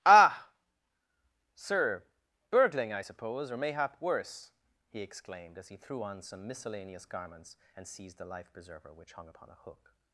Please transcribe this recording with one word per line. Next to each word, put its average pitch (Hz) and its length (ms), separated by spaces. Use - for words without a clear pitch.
"Ah! 196 440
sir, 131 500
burgling, 156 420
I 101 100
suppose, 123 520
or 120 60
mayhap 143 440
worse," 156 520
he 110 120
exclaimed 90 580
as 92 100
he 98 80
threw 123 260
on 98 200
some 98 240
miscellaneous 101 580
garments 85 520
and 92 120
seized 92 320
the 90 60
life 90 280
preserver 85 400
which 82 200
hung 85 160
upon - 220
a 82 60
hook. - 400